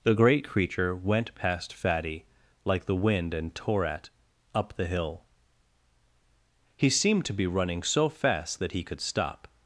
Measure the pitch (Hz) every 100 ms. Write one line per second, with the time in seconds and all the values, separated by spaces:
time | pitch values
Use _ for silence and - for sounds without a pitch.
0 | 113 110 117 143 - 107 87 - 90 90
1 | 92 107 117 - 92 87 - - 92 80
2 | 80 80 - _ _ _ - 92 - 92
3 | 107 98 85 82 80 - - 104 82 76
4 | - _ _ _ _ 113 101 - 85 90
5 | 80 82 _ _ _ _ _ _ _ _
6 | _ _ _ _ _ _ _ _ 139 -
7 | 208 214 - 101 92 92 90 87 - 143
8 | 151 - 139 85 80 - 90 92 82 78
9 | - - 80 - - _